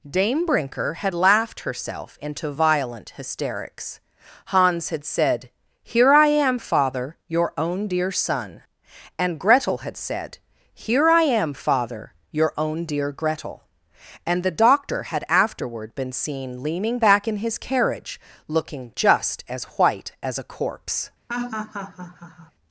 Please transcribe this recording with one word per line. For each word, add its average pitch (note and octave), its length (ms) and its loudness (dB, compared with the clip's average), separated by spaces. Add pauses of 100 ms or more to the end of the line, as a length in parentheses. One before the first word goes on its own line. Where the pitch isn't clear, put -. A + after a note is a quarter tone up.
Dame A3 380 0
Brinker D3 480 -2
had F#3+ 200 -2
laughed G3 480 2
herself F#2+ 600 -8
into D3 320 -6
violent C#3 640 0
hysterics. - 840 -8 (480)
Hans F3+ 420 2
had D3+ 140 -4
said, C3+ 460 0 (320)
"Here B3+ 320 4
I D4+ 140 8
am, C#4+ 320 2
Father, C3+ 680 0
your E3 320 0
own F3+ 300 -2
dear F3+ 240 -2
son!" G#2+ 500 -4 (560)
And F3 220 0
Gretel G3 400 4
had A2+ 180 -8
said, F#2+ 400 -8 (340)
"Here C#4 380 2
I E4 140 6
am, G3+ 320 0
Father, A#2+ 580 -2 (160)
your D#3 280 2
own D#3 280 -2
dear C#3+ 260 -2
Gretel!" D3+ 520 -4 (600)
And F3 200 0
the F3+ 160 -2
doctor A3 440 4
had D3+ 240 -4
afterward B2+ 680 0
been B2+ 160 -4
seen C3 500 -8
leaning G3 380 -2
back G#3 280 4
in G#3+ 100 -2
his A3 200 -4
carriage G3 600 -2 (280)
looking D3 480 -4
just - 520 2
as B2+ 160 -6 (160)
white C3+ 320 2 (100)
as B2+ 160 -4
a C3 60 -6
corpse. - 680 -6 (1600)